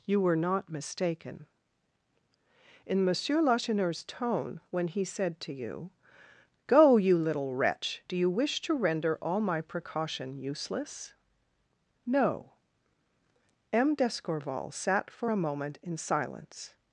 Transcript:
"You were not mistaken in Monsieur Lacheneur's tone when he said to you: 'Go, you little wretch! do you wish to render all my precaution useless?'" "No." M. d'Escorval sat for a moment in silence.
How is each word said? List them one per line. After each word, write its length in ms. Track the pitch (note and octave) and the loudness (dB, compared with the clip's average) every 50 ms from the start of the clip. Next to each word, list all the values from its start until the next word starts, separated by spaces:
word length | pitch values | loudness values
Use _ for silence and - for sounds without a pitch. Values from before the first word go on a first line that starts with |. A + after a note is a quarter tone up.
| _ | _
"You 140 | - G3 G3+ | 2 2 4
were 160 | F#3+ F3+ E3 | 4 4 4
not 340 | D#3+ E3 F3+ F#3+ G3 - - | 2 2 2 0 -2 -2 -6
mistaken 760 | D#3+ D3 D3 - - - F#3+ F3 E3 D#3+ - B2+ - - D3 _ _ _ _ _ _ _ _ _ _ _ _ _ _ _ _ _ _ _ _ _ _ _ _ - - - _ | -10 -8 -8 -10 -4 -2 -2 -2 -2 -4 -8 -14 -14 -14 -18 _ _ _ _ _ _ _ _ _ _ _ _ _ _ _ _ _ _ _ _ _ _ _ _ -20 -20 -20 _
in 200 | - F#3+ G3 F#3+ | 0 2 2 4
Monsieur 360 | F#3 F3+ - - - C#4+ D#4+ | 4 2 0 0 0 2 2
Lacheneur's 640 | E4 C4+ A#3 A#3+ - - A3 G3+ F#3+ F3 D#3+ - - | 4 4 2 2 0 -2 0 0 0 0 -2 -4 -10
tone 560 | - - - B3+ A#3+ A3 D#3 C3+ - - D#3+ _ _ | -14 -10 -6 -4 -2 -2 -2 -2 -4 -10 -12 _ _
when 180 | - F3+ F3 | -4 -2 -2
he 180 | E3+ D#3+ G3+ F#3+ | -2 -2 -4 -4
said 340 | F3+ - - G3 F3 E3 _ | -4 -4 -4 -4 -4 -4 _
to 120 | - - C#3 | -12 -10 -8
you: 380 | C3+ A#2+ G#2+ C#2 D2+ D#3+ F#3+ _ _ _ - - - - - - - _ _ _ _ _ | -8 -6 -6 -6 -8 -10 -12 _ _ _ -20 -20 -20 -20 -20 -20 -20 _ _ _ _ _
'Go, 300 | - C4+ D4 D#4+ C#4+ B3+ | 4 8 8 10 10 8
you 200 | A3 F#3 F#3+ F3+ | 8 8 6 4
little 380 | E3 D#3+ D#3+ D3 D3 C#3 C3+ B2+ | 4 4 0 0 -2 -2 -4 0
wretch! 480 | B2+ C3 G2+ - - - - - - _ | 2 2 2 2 0 -6 -8 -8 -10 _
do 80 | - F#3 | -6 -2
you 140 | F3+ F3+ F#3 | 2 2 2
wish 320 | F3 G#3 C#4+ D4 - - | 2 2 0 0 -2 -6
to 120 | - - D#4+ | -2 -2 -2
render 440 | C4+ G#3+ E3 D#3+ D#3+ D#3+ D#3+ D#3+ - | 2 2 2 2 2 0 0 -2 0
all 180 | - E3 F3 G#3+ | -2 -2 0 0
my 200 | A3 G3 E3+ D#3 | 0 0 0 -2
precaution 760 | D#3+ - - E3+ - - - D#3 D#3+ D#3+ - - C3+ C3 C3+ | -4 -6 -8 -8 -8 -4 -4 -4 -4 -4 -6 -8 -8 -8 -8
useless?'" 760 | C#3 C3 C3+ D3 - - - F#3 A3+ D4 - - - - - _ _ _ _ _ _ _ _ _ _ _ _ _ _ _ _ _ _ _ | -8 -6 -6 -6 -6 -6 -6 -6 -6 -6 -8 -12 -16 -16 -18 _ _ _ _ _ _ _ _ _ _ _ _ _ _ _ _ _ _ _
"No." 480 | A#3+ B3 C#4+ B3 F3 A2+ - - - _ _ _ _ _ _ _ _ _ _ _ _ _ _ _ _ _ _ _ _ _ _ _ _ | -2 2 2 2 2 0 -4 -10 -16 _ _ _ _ _ _ _ _ _ _ _ _ _ _ _ _ _ _ _ _ _ _ _ _
M. 240 | - A3 C4 D4+ D4+ | 0 2 2 2 2
d'Escorval 760 | - C4 A#3 - - - - D#3+ D3+ D3 C#3+ C3+ B2 C#2+ - | 2 0 0 0 -6 -6 -4 -4 -4 -4 -6 -6 -6 -6 -8
sat 380 | - - - G3 F#3 G#3 - - | -10 -6 -2 0 0 0 0 -4
for 220 | - - A#3+ A#3 | -10 -6 -4 -2
a 80 | A3 | 0
moment 420 | G3+ E3+ D3+ C#3+ C#3+ C#3+ D3 D3 - | 0 0 -2 -2 -4 -6 -8 -8 -10
in 140 | - F3+ E3 | -10 -10 -8
silence. 800 | D#3+ - - E3 D3+ C#3 - - - - _ - - - - _ _ _ _ | -8 -2 0 0 0 0 -4 -8 -12 -16 _ -18 -18 -18 -18 _ _ _ _